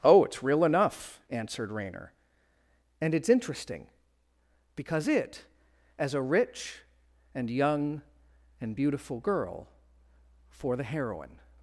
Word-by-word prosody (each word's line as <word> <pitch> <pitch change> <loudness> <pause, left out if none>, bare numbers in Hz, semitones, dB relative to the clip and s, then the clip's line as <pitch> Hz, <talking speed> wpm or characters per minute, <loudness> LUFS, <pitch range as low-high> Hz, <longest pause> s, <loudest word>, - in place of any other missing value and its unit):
"Oh, - - +11
it's - - -8
real 145 +6 +4
enough," 160 - +2
answered 110 -1 -5
Rayner, 105 -3 -9 0.9
"and 160 +1 0
it's 165 +7 0
interesting, 235 - +1 0.9
because 155 -2 -3
it - - 0 0.5
as 145 +1 -1
a 140 - +1
rich 130 - 0 0.5
and 125 - -3
young 145 +2 +1 0.6
and 110 - -7
beautiful 140 0 -2
girl 200 - -2 0.8
for 125 - -4
the 140 - -4
heroine." 135 - -6
140 Hz, 115 wpm, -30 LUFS, 120-155 Hz, 0.9 s, Oh